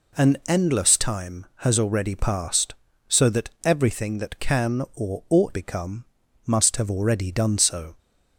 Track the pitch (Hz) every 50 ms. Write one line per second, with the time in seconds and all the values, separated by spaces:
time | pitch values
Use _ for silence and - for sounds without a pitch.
0 | _ _ _ - 139 139 139 - _ - 170 185 185 170 139 104 90 - - -
1 | - 127 110 95 92 90 90 90 90 - _ - - 127 113 113 110 101 107 104
2 | 98 104 98 - - - 104 95 85 76 - - - - - _ _ _ _ _
3 | _ _ - - 139 120 104 117 - - _ _ - 165 165 147 139 113 - -
4 | 110 104 107 104 104 - - _ - - 143 127 117 117 120 123 - - - -
5 | 113 95 95 - - _ 165 175 196 - - 101 90 - - 95 87 92 98 113
6 | 123 _ _ _ _ _ _ _ _ - 113 110 - - - - 110 98 101 92
7 | 101 113 117 95 95 92 90 117 110 107 104 101 - - - 85 80 82 82 _
8 | _ _ _ _ _ _ _